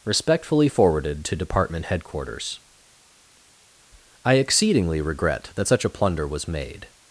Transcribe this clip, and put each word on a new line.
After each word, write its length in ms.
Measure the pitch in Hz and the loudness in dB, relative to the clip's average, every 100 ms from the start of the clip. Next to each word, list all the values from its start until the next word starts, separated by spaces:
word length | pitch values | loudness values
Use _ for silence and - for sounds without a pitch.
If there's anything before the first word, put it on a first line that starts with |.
Respectfully 640 | - 104 - 160 - 151 | -2 -2 2 0 2 2
forwarded 600 | 147 - 95 76 71 73 | 4 6 4 4 -2 -6
to 100 | 78 | -6
department 520 | 87 90 95 92 82 80 | -6 0 0 0 -4 -4
headquarters. 720 | 92 - 78 67 - - - _ _ _ _ _ _ _ _ _ _ _ _ _ - _ _ | -6 -4 -10 -8 -10 -12 -14 _ _ _ _ _ _ _ _ _ _ _ _ _ -20 _ _
I 100 | 123 | 2
exceedingly 680 | 131 135 - 214 151 85 78 | 2 2 0 2 2 2 0
regret 500 | 76 73 85 64 - | -2 -2 -2 -2 -8
that 140 | - 101 | -6 0
such 180 | 123 | 2
a 40 | 107 | 0
plunder 380 | - 101 80 73 | 0 0 0 -4
was 200 | 76 - | -6 -6
made. 420 | 80 64 55 - _ _ | -6 -8 -12 -20 _ _